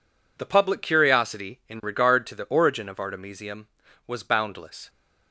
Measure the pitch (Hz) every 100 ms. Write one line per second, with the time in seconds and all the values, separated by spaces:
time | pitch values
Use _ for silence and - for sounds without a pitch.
0 | _ _ _ _ 127 202 190 190 - 160
1 | 143 127 117 104 98 120 _ 113 107 104
2 | 123 127 117 104 101 143 160 127 101 98
3 | 98 95 98 98 104 101 - _ _ _
4 | - 120 - 110 107 92 82 - - _
5 | _ _ _